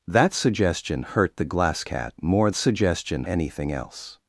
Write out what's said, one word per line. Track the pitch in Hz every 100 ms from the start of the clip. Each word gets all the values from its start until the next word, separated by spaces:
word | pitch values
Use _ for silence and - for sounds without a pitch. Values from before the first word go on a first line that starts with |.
| -
That | 101 175
suggestion | - 139 104 92 80 - 65
hurt | - 117 92 -
the |
Glass | 78 85 87 78
Cat | - 64 60 -
more | 80 98 107
suggestion | 95 135 104 95 85 - 76
anything | 64 90 76 - 73
else. | 69 60 - - -